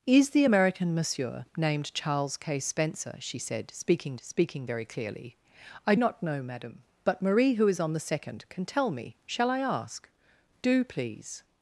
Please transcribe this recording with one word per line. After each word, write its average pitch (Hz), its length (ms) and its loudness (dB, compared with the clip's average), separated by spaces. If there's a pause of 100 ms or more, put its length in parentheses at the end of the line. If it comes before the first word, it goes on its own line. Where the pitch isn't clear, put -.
"Is 269 240 8
the 285 140 6
American 185 500 4
monsieur 127 500 -2 (120)
named 151 360 0
Charles 143 440 -2
K. 143 220 -4
Spencer?" - 600 -4
she - 200 -10
said, 107 320 -6
speaking 151 500 -2
speaking 156 460 -4
very 113 200 -6
clearly. 117 520 -8 (500)
"I 208 100 6
not 240 260 0
know, 147 180 -2
madam. 123 420 -12 (220)
But - 160 0
Marie, 220 340 4
who 214 120 4
is 180 120 2
on 160 140 0
the 160 60 -2
second, - 500 -6
can 185 160 -6
tell 269 240 0
me. 120 280 -8 (100)
Shall 247 240 0
I 262 80 -2
ask?" 160 500 -6 (520)
"Do, 254 220 4
please." - 600 -8 (200)